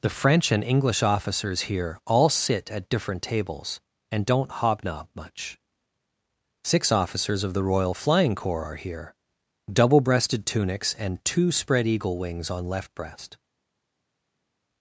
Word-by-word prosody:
The - - 0
French 155 +5 +3
and 105 -1 +2
English 130 -4 +2
officers 100 -2 0
here 90 -5 -4
all - - +6
sit - - 0
at 100 -3 -8
different 100 -6 -3
tables, 110 -3 -5 0.3
and 105 -2 -2
don't 130 +3 +1
hobnob 105 -9 -3
much. - - -11 1.0
Six - - +2
officers 100 -1 0
of 95 -3 -4
the 95 - -1
Royal 95 -1 +1
Flying 155 - +3
Corps 85 -4 -5
are 75 0 -9
here, 85 -1 -11 0.5
double 120 +8 +7
breasted 125 -4 +1
tunics 100 -3 -1
and 95 -5 -6
two 175 0 +2
spread 130 -6 +2
eagle 105 -5 -1
wings 85 -2 -6
on 90 0 -6
left 95 0 -7
breast. - - -13
100 Hz, 140 wpm, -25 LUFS, 90-120 Hz, 1.0 s, double